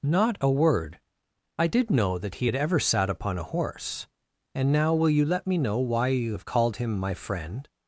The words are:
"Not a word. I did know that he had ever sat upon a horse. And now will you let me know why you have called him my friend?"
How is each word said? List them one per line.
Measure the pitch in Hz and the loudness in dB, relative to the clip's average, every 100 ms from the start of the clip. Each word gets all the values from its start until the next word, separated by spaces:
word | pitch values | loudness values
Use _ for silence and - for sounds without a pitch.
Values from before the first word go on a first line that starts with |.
"Not | 139 175 226 214 | 2 2 0 0
a | 139 | 0
word. | 135 160 104 80 - _ _ _ _ _ - | 4 4 2 -2 -12 _ _ _ _ _ -2
I | 165 | 0
did | 233 233 | 2 2
know | 135 98 92 | 2 4 0
that | 98 | -4
he | - | -2
had | 123 | -2
ever | 123 156 170 | 0 0 0
sat | - 110 95 | 0 0 0
upon | 95 104 90 | -2 -4 -4
a | |
horse. | 80 175 135 - - - - _ _ _ _ | -4 -4 -4 -6 -12 -12 -14 _ _ _ _
And | 139 135 | -2 2
now | 151 156 | 2 2
will | 160 160 | 2 2
you | 147 | 2
let | 147 180 | 2 0
me | - 180 | 0 0
know | 123 110 | 0 0
why | 127 117 127 | 0 0 0
you | 131 117 | 0 -2
have | 101 | -4
called | - 120 117 - | -2 0 0 0
him | 120 101 | -2 -2
my | 95 | -2
friend?" | 92 - 92 80 110 143 _ | -6 -6 -6 -6 -10 -12 _